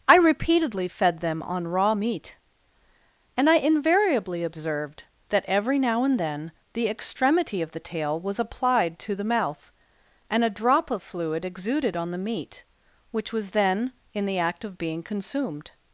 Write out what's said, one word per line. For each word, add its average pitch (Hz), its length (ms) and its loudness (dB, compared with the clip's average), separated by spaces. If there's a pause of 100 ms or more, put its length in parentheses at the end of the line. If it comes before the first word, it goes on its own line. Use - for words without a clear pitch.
I 285 80 10
repeatedly 320 720 2
fed 175 340 0
them 165 220 -2
on 175 260 -4
raw 190 260 2
meat; 208 440 -4 (960)
and 285 140 4
I 330 60 6
invariably 302 840 2
observed, 156 640 -4 (240)
that 196 180 0
every 214 320 2
now 247 260 2
and 269 140 2
then 156 340 -4 (200)
the 226 160 -2
extremity 262 720 0
of 160 120 -4
the 165 80 -6
tail 156 380 -4
was 196 200 -4
applied 226 600 0
to 208 140 -4
the 196 100 -4
mouth, 214 460 -2 (600)
and 226 120 2
a 226 80 2
drop 247 400 2
of 233 120 -4
fluid 165 420 -4
exuded 190 520 -2
on 170 160 -4
the 180 60 -4
meat, 196 460 -6 (460)
which 220 220 -4
was 214 180 -4
then 208 420 2 (220)
in 202 120 -2
the 190 120 -2
act 170 260 -2
of 190 140 -10
being 165 240 -4
consumed. 202 720 -6 (220)